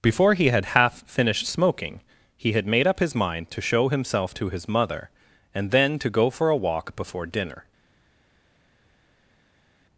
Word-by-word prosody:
Before 185 - +5
he 180 -8 +3
had 115 -7 +2
half 120 +3 +3
finished 115 -6 0
smoking - - -1 0.3
he 115 - -2
had 110 -3 0
made 115 - +3
up 190 - +1
his 175 -6 0
mind 85 -7 -3
to - - -8
show 120 +2 +2
himself 130 -9 -2
to 105 - -5
his 90 -3 -8
mother 115 +2 -2 0.4
and 100 0 -5
then 135 +3 +4
to 135 - -3
go 115 +2 +2
for 160 +5 -1
a 155 - +3
walk 80 - -4
before 90 -2 -8
dinner. 85 - -7
115 Hz, 160 wpm, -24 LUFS, 100-135 Hz, 0.4 s, Before